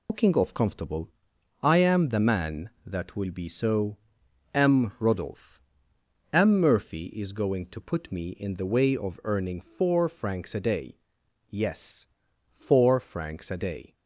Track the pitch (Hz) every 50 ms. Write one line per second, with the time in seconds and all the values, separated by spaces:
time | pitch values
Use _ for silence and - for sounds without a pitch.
0 | _ - 208 - 233 202 165 135 92 - - - 113 - - - 87 80 78 80
1 | 82 - _ _ _ _ _ _ _ _ _ _ - 147 165 175 180 180 180 180
2 | 170 135 113 107 107 113 113 92 80 78 78 76 90 - _ _ _ 95 95 92
3 | 85 - - 104 98 92 87 92 87 85 - - 117 110 110 107 104 104 104 _
4 | _ _ _ _ _ _ _ _ _ _ - 143 143 143 139 131 120 104 - _
5 | 110 113 110 87 80 - - - - - - _ _ _ _ _ _ _ _ _
6 | _ _ _ _ _ _ - 165 196 214 208 196 170 151 123 104 - - - 80
7 | 82 - - 107 101 98 98 104 104 95 98 92 87 - - 110 - - - 165
8 | - - 98 87 85 87 101 - 104 101 95 90 92 95 107 123 135 135 135 -
9 | - 95 85 - - 107 104 98 92 92 90 87 - - - - 190 180 175 175
10 | 170 160 - - - 101 95 92 85 - - 104 92 117 104 82 67 62 - _
11 | _ _ _ _ _ _ _ _ _ _ - 101 107 95 78 - - - - -
12 | - _ _ _ _ _ _ _ _ _ _ _ - - 143 131 123 123 131 127
13 | - - - 85 78 78 78 - - - 95 87 101 92 80 62 - - _ _
14 | _